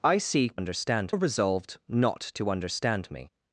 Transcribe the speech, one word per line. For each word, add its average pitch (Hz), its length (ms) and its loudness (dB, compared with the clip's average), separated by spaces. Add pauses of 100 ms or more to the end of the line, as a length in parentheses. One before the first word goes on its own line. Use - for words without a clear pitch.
I 170 140 4
see 139 380 2
understand 95 600 -2
are 208 80 0
resolved 101 580 0 (100)
not - 480 0
to 101 160 -2
understand 92 600 -2
me. 65 180 -12 (240)